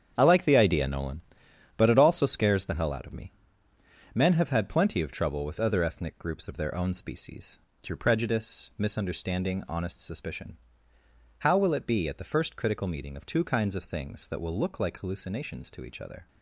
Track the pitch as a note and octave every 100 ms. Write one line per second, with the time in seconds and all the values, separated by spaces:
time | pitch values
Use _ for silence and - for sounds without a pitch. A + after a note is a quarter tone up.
0 | _ - C#3+ F3+ D3+ C3+ G2+ D#2+ C2+ C#2
1 | C#2 D2+ - _ _ _ _ - A2 A#2
2 | D3+ - C#3 - G#2+ G2 - D#2+ D#2 C2+
3 | - C#2+ - _ _ _ _ _ _ _
4 | - A#2 D#3 E3 D#3 B2 G2+ D#3+ G#3 F#2
5 | D2+ - D#2+ D2 D2 D2+ A2 F#2+ E2 -
6 | E2 _ E2+ D#2 - D2+ D2+ - F2+ F#2
7 | - B1+ - - - - _ _ - D#2+
8 | B2 A2+ A2+ A2+ - - - - G#2 -
9 | F#2+ F2 - F#2 F#2 F#2 - E2 E2+ -
10 | - E2+ E2 - - - _ _ _ _
11 | _ _ _ _ D3 F#3+ G3 C#3+ - A2+
12 | D#2 - - D3+ D#3+ - A2 G#2 F#2+ D2+
13 | C2+ C#2 - D#3+ E3+ A#2+ G#2 F#2+ - E2+
14 | C#2 - - - E2 F2 F#3 - F#2 -
15 | F#2+ F#2+ F#2 A2 D#3 - - - A#1+ -
16 | G1+ G1+ - _